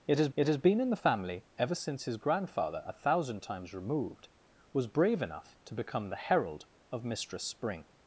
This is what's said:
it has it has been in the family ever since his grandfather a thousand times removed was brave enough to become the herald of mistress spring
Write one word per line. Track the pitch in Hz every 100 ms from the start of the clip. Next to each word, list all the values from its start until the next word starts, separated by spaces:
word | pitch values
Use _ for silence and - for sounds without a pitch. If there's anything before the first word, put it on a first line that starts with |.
| -
it | 147
has | 147 139
it | 143
has | 147
been | 180 214
in | 254
the | 220
family | 160 110 92 90 - -
ever | 127
since | 170 - 139 -
his | 113
grandfather | 143 180 190 - 80 80 -
a |
thousand | - 143 170 135 107
times | - 95 90
removed | 95 95 151 98 - - _ _ _ -
was | 139 117
brave | - 190 220
enough | 98 76 - - -
to |
become | 113 117 120 101
the | 95
herald | - 180 95 76 - _ _
of | 123
mistress | 117 110 - - -
spring | - 113 85 - _